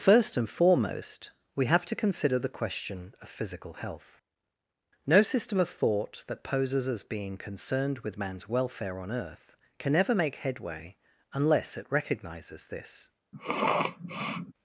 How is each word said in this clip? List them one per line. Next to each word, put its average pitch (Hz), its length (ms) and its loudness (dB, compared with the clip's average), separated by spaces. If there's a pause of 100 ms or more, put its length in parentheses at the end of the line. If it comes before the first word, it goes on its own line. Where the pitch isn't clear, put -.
First - 320 8
and 117 140 2
foremost 113 800 2 (260)
we 131 120 2
have 165 180 6
to - 160 -4
consider 143 380 2
the 131 180 -4
question 95 640 -6
of - 80 -18
physical 90 440 -8
health. - 460 -10 (840)
No 165 160 8
system 214 380 0
of 175 100 4
thought 107 560 0
that - 160 -8
poses 135 460 0
as 123 160 -4
being 98 340 -6
concerned 131 640 -4
with 107 180 -6
man's 95 320 -6
welfare 113 480 -2
on 92 140 -6
earth 104 440 -8 (220)
can 143 180 0
ever 196 200 2
make 160 220 0
headway 92 580 -6 (400)
unless 143 420 2
it 107 140 -10
recognises 85 760 -4
this. - 460 -12 (1500)